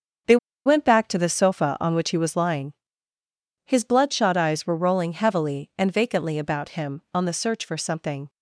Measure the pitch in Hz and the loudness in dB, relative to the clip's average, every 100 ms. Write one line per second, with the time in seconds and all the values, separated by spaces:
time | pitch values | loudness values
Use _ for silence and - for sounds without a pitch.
0 | _ _ - 240 _ _ 269 302 277 226 | _ _ 2 2 _ _ 2 2 4 4
1 | - 185 170 - 190 190 147 - 170 165 | 2 -2 -2 2 0 2 -2 0 0 0
2 | 160 170 165 175 175 147 139 _ _ _ | 0 -2 0 0 -2 -2 -6 _ _ _
3 | _ _ _ _ _ _ _ 254 220 240 | _ _ _ _ _ _ _ -2 2 2
4 | 277 - 208 180 160 156 - 165 180 185 | 2 2 0 2 0 -2 -2 0 0 0
5 | 170 160 220 190 151 139 147 - 190 208 | -2 0 0 0 -2 -4 -10 -2 0 0
6 | 240 185 170 151 147 151 143 - 147 139 | 0 -2 -2 -4 -4 -6 -6 -8 -6 -8
7 | _ 180 180 165 226 226 - 160 - 160 | _ -2 -2 -2 -4 -4 -6 -8 -6 -6
8 | 160 139 143 _ | -6 -8 -12 _